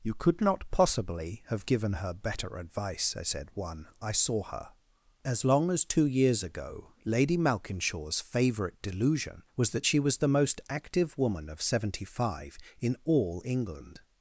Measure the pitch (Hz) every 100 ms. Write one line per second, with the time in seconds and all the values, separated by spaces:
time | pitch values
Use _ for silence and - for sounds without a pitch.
0 | 110 110 170 170 202 190 - - 185 -
1 | 92 85 82 110 - 110 - 123 104 92
2 | 95 90 113 - 92 95 85 - 101 -
3 | - - 85 - 71 - 87 78 78 -
4 | 110 110 - 113 95 - - _ _ _
5 | _ _ 131 120 131 139 170 180 - 165
6 | 147 131 131 113 87 76 65 - - _
7 | 110 113 143 170 156 107 - 95 - 87
8 | 76 - - 120 127 107 90 _ 104 92
9 | 123 156 - 87 _ - 117 - - 147
10 | 143 - 147 143 143 - - 147 - 180
11 | 165 - 123 87 76 78 - 120 107 -
12 | 95 - 117 76 - - - - 117 123
13 | - 156 92 90 120 127 107 71 - -
14 | _ _